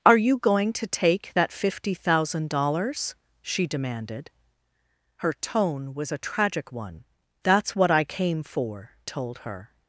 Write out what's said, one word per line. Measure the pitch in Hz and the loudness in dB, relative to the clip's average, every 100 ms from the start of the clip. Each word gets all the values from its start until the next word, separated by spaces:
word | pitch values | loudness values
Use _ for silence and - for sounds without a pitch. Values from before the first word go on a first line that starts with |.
"Are | - 226 | 8 6
you | 226 262 | 4 2
going | 214 202 208 | 4 4 2
to | 226 202 | -2 -6
take | - 170 180 - | 2 2 2 0
that | 180 170 | 0 0
fifty | - 196 - - | 0 -4 -2 -6
thousand | 180 - 160 156 170 156 | -4 2 2 2 -4 -2
dollars?" | 147 143 156 220 294 - - _ _ | 0 0 0 -4 -6 -10 -12 _ _
she | - - 175 | -8 -4 -2
demanded. | 143 131 113 110 113 165 _ _ _ _ _ _ _ _ _ | -2 -4 -6 -8 -10 -12 _ _ _ _ _ _ _ _ _
Her | 165 | -4
tone | - - 226 185 139 135 | -4 -4 0 0 -2 -6
was | 135 147 | -6 -6
a | 151 | -6
tragic | - - 208 160 - | -6 -2 0 -2 -8
one. | 120 101 80 - _ _ _ | -10 -10 -12 -20 _ _ _
"That's | - 196 - | 4 4 2
what | 196 175 | 2 4
I | 156 | 4
came | 151 - 180 160 | 2 -2 -2 -2
for," | 147 - 120 101 104 _ | -4 -4 -4 -6 -16 _
told | - - 123 123 117 | -10 -6 -8 -8 -10
her. | 95 107 _ | -10 -14 _